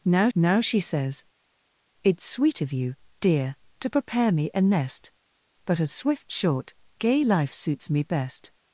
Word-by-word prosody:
Now 190 +4 +4
now 175 +5 +4
she 225 -2 +3
says: 140 -6 -1 0.8
'It's 190 -3 +3
sweet 295 - +1
of 145 -1 -4
you, 130 -1 -4 0.2
dear, 140 -8 +1 0.2
to 260 - -3
prepare 240 -6 +1
me 155 -2 0
a 195 - +1
nest, 180 -9 +1 0.5
But 175 -2 0
a 160 - +2
swift, 275 - -1
short, 145 -9 0 0.2
gay 260 +6 +3
life 185 - +2
suits 150 -1 -2
me 145 -1 +2
best. 140 -4 -4
175 Hz, 160 wpm, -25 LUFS, 145-225 Hz, 0.8 s, Now